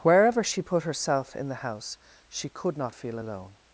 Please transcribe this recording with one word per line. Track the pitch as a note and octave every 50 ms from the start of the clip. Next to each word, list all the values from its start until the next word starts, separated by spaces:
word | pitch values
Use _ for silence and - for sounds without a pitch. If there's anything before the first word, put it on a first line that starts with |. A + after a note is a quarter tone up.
| -
Wherever | E3 E3+ F#3+ G#3+ A#3 A#3 A#3+ G#3
she | - - G3
put | E3 - F#3 E3+ D3+
herself | E3 C#3 - - - C#3+ C3+ C3 - -
in | - C#3
the | C#3 C3
house | - - B2 G#2+ G#2 - - - _ _ _ - _ _ _
she | - - - C#3+
could | _ - - F3+ D3+ D3
not | C3+ A#2 -
feel | - - A#2+ A2+
alone. | A2+ A2 A2 G#2 F#2+ F#2 F#2+ G2+ _ _ _